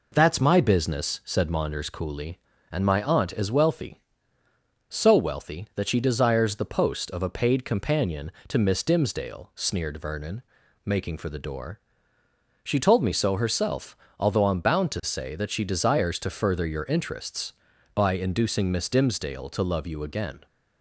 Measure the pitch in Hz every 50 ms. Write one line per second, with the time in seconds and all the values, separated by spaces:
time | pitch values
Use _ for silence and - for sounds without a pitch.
0 | _ _ - 151 156 165 - - 131 143 170 180 131 110 98 87 78 85 76 71
1 | - - - - _ - - 95 87 78 80 80 78 76 76 73 76 - - -
2 | 85 76 71 71 73 82 90 _ _ _ _ _ _ _ - 92 196 196 95 101
3 | 104 135 165 147 98 85 - - 104 95 113 139 156 165 - - - - - _
4 | _ _ _ _ _ _ _ _ _ _ _ _ _ _ _ _ _ _ - -
5 | - 220 220 156 90 76 69 73 - - 78 82 107 - _ - 101 - - 123
6 | 120 131 120 110 127 117 117 113 113 110 104 - 107 - - - 170 87 - -
7 | - - - 87 92 87 _ - 123 120 131 131 - - 117 98 - - 151 156
8 | 127 90 78 71 73 78 _ - - - - 127 104 95 92 - - - 170 170
9 | 147 113 - 69 65 60 50 - - _ _ - - - 110 90 82 76 73 76
10 | - 76 76 76 76 80 92 123 - _ _ _ _ _ _ _ _ 98 101 98
11 | - - 80 78 - 80 73 76 71 73 67 65 64 71 101 _ _ _ _ _
12 | _ _ _ _ _ _ _ _ _ _ _ _ _ - - 135 - 190 226 247
13 | 151 98 85 - - 98 98 95 113 113 - - 208 208 82 69 - - - _
14 | _ _ _ - - 104 95 107 101 98 95 90 82 110 147 190 190 151 - 87
15 | - - - - 65 65 73 82 104 - - - 104 92 95 85 - 113 135 143
16 | 92 85 82 - - - - - - 101 92 85 85 80 78 76 - - 147 170
17 | - - - 55 - - - - - - _ _ _ _ _ _ _ _ _ 104
18 | 101 95 92 90 92 92 87 113 117 107 - 107 98 92 90 87 - - - 127
19 | 139 127 101 - - 71 67 65 65 65 - - 98 90 87 80 73 85 78 76
20 | 76 76 - 107 107 78 - 78 - _ _ _ _ _ _ _